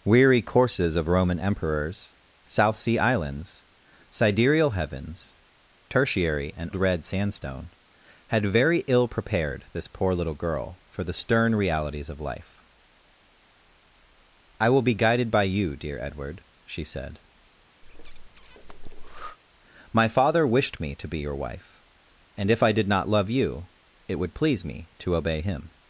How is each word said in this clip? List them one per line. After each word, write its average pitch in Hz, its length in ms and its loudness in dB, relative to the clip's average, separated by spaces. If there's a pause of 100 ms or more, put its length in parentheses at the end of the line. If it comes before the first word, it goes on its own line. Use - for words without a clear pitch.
Weary 123 380 6
courses 95 540 2
of 80 120 0
Roman 90 320 2
Emperors, 82 720 -2 (300)
South 107 320 2
Sea 113 220 0
Islands, 82 680 -2 (440)
Sidereal 123 640 2
Heavens, 73 640 -6 (560)
Tertiary 80 680 0
and 85 180 -8
Red 92 300 0
Sandstone, 76 640 -4 (600)
had 104 220 0
very 143 360 2
ill 123 200 4
prepared 80 680 -4
this 85 140 -8
poor 92 280 0
little 82 180 -2
girl 76 460 -6 (100)
for - 160 -8
the 87 80 -6
stern 113 420 2
realities 78 540 -2
of 73 100 -10
life. - 460 -10 (1900)
"I 113 120 4
will 135 100 6
be 117 140 2
guided 117 360 2
by 104 120 4
you, 95 340 0
dear 71 220 -6
Edward," 71 440 -8 (220)
she - 180 -10
said; 73 380 -8 (2750)
"my 113 160 4
father 151 360 4
wished 127 360 2
me 71 140 -4
to - 120 -12
be 80 120 -4
your 71 180 -4
wife; - 440 -10 (540)
and 104 160 0
if 113 100 4
I 110 120 4
did 101 160 0
not 98 180 2
love 104 220 2
you, 90 400 -2 (400)
it 95 60 -2
would 87 180 -4
please 147 320 -2
me 67 320 -10
to 87 180 -2
obey 80 240 -2
him." 78 320 -6 (180)